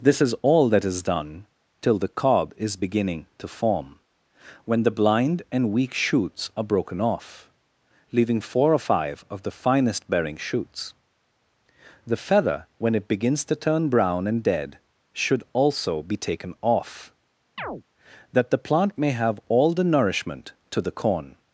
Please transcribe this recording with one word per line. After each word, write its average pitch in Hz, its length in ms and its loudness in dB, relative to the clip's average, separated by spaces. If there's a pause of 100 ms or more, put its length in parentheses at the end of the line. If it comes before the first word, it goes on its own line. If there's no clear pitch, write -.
This 143 180 6
is 123 200 4
all 147 280 4
that 104 140 4
is 92 200 -4
done 82 420 -4 (380)
till 110 160 2
the 92 80 -2
cob 110 500 0
is 101 280 -4
beginning 92 420 -2 (120)
to - 120 -12
form, 78 500 -4 (640)
when 113 200 0
the 107 120 2
blind 117 560 2
and 123 220 0
weak 127 200 0
shoots - 640 -2
are 113 80 -4
broken 95 380 -2
off, - 480 -4 (640)
leaving 117 260 2
four 139 340 2
or 147 60 2
five 78 500 -2
of 101 140 -12
the 101 80 -4
finest 127 580 0
bearing 80 280 0
shoots. - 560 -6 (1120)
The 113 80 0
feather, 110 520 0 (100)
when 113 180 0
it 104 140 -4
begins 117 360 0
to 151 120 -2
turn 160 320 0
brown 95 360 2
and 110 160 -2
dead, 80 360 -2 (340)
should - 400 -2
also 123 500 0
be 90 140 -4
taken 90 460 -6
off; - 500 -2 (1200)
that 123 200 2
the 131 120 2
plant 185 360 0
may 147 140 0
have 113 360 -2
all 143 240 4
the 180 160 0
nourishment 101 640 0 (160)
to - 100 -2
the 90 160 -4
corn. 82 420 -2 (160)